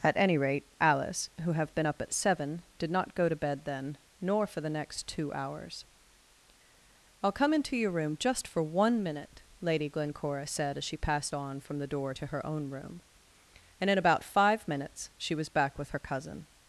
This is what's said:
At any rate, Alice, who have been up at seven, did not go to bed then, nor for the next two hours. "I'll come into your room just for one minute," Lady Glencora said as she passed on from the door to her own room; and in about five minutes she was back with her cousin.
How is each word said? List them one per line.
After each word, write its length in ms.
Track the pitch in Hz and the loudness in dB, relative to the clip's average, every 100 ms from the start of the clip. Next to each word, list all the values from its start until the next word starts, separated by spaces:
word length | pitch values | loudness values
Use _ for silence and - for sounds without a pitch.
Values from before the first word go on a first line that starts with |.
At 140 | 160 147 | 4 4
any 200 | 196 160 | 4 4
rate, 280 | 135 143 - _ | 4 0 -4 _
Alice, 500 | 160 139 - 180 - - | 4 4 0 -4 -8 -4
who 100 | 165 | -2
have 220 | 160 156 | 0 0
been 120 | - | 2
up 160 | 156 - | 0 0
at 120 | 185 | -4
seven, 480 | - 208 180 143 170 - - | 0 2 2 -2 -6 -10 -6
did 120 | 160 | -2
not 260 | 185 - | 0 -2
go 120 | - 170 | 0 2
to 80 | |
bed 300 | 151 147 143 | 2 -2 -2
then, 320 | 147 135 135 143 - _ | -4 -6 -6 -10 -16 _
nor 260 | 185 214 202 | 0 0 0
for 140 | - | -4
the 80 | 156 | -4
next 380 | 151 143 - - | -4 -6 -8 -8
two 260 | - 147 | -6 -4
hours. 500 | 139 139 151 170 - - _ _ _ _ _ _ _ _ _ - _ _ _ | -4 -6 -8 -12 -14 -16 _ _ _ _ _ _ _ _ _ -20 _ _ _
"I'll 120 | 294 | -2
come 200 | 294 285 | 2 2
into 220 | 311 277 | 2 0
your 160 | 247 214 | 0 0
room 240 | 170 151 151 | 0 0 0
just 300 | 247 254 - | 0 0 -2
for 160 | - | -2
one 400 | 156 170 214 240 | 0 2 4 4
minute," 380 | 180 147 143 - - - | 0 -6 -10 -18 -20 -4
Lady 300 | 170 160 147 | 0 0 0
Glencora 580 | 156 147 147 151 143 147 | -2 -4 -2 -4 -4 -4
said 300 | - 143 143 | -2 -2 -2
as 80 | |
she 100 | 143 | -6
passed 400 | 156 - 147 - | -2 0 0 0
on 280 | 143 139 139 | -6 -4 -8
from 180 | - 147 | -6 -6
the 80 | 143 | -2
door 260 | 143 135 | -2 -2
to 160 | 131 143 | -4 -6
her 180 | 143 | -4
own 240 | - 156 143 | -4 -4 -4
room; 340 | 135 - 170 - - _ - - - - - | -8 -12 -16 -20 -20 _ -20 -20 -20 -20 -2
and 100 | 190 | 2
in 80 | 196 | 4
about 280 | 175 156 | 6 4
five 420 | - 202 202 220 - | 2 4 4 4 0
minutes 440 | 139 143 - - - | -4 -4 -10 -14 -10
she 160 | - | -4
was 160 | 160 156 | -2 0
back 300 | 156 139 - | 2 0 -2
with 120 | 143 | -6
her 80 | 147 | -6
cousin. 480 | - 135 160 147 156 - | -4 -6 -6 -12 -14 -20